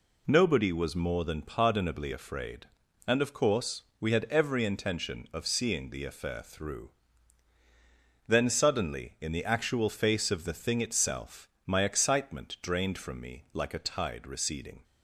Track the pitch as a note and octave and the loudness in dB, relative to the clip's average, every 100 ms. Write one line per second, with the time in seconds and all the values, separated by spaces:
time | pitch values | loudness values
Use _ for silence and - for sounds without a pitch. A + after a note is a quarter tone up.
0 | _ _ - D3 F#3 C3+ G2+ E2 E2+ E2+ | _ _ 4 6 8 6 4 2 0 0
1 | F2 F2 E2 D#2 - - A#2 G#2+ F2 D2 | 0 0 0 -4 -4 2 2 2 -2 -4
2 | C#2+ B1+ - C#2 A#1 A#1 - _ _ _ | -6 -8 -8 -8 -8 -12 -18 _ _ _
3 | - C3 C#3 - A#2 G#2+ - - _ _ | -2 -2 -2 0 2 2 -2 -10 _ _
4 | A2 A2+ G#2 D#3 D3 C3 G#2+ G2 G2+ E2+ | 0 2 2 2 2 0 0 -2 -2 -4
5 | - A#1+ - D#2+ - - B2 E2 C2 C2+ | -4 -8 -8 -8 -2 -2 0 -2 -4 -8
6 | C#2 - D2 A#1 - - D#2 B1 A#1 _ | -8 -8 -8 -8 -12 -10 -8 -8 -12 _
7 | _ _ _ _ _ _ _ _ _ _ | _ _ _ _ _ _ _ _ _ _
8 | _ _ - A2+ A#2+ - D3+ C3 E2 C#2 | _ _ 4 6 6 4 4 4 -2 -4
9 | A#1+ _ D#2+ E2 G2+ A2+ - A#2+ G#2+ - | -10 _ -4 -2 0 0 0 0 0 2
10 | A2 G#2+ - F#2 E2 D#2+ - A#2 A2+ - | 2 2 0 -2 -4 -4 -2 -2 0 0
11 | - B1+ A#1 - - _ - F#2+ G2+ - | 0 -2 -8 -18 -20 _ 0 2 2 2
12 | - C#3 - D2 A1+ - - F2+ F#2+ F2+ | 2 2 0 -12 -10 -10 -2 0 0 -2
13 | - B1+ B1 B1+ _ D#2+ D2 - - - | -8 -10 -10 -14 _ -6 -4 -4 -6 -4
14 | D#2 A#1 C2+ C2+ - C#2 A1+ - _ _ | -4 -6 -10 -4 -4 -4 -10 -16 _ _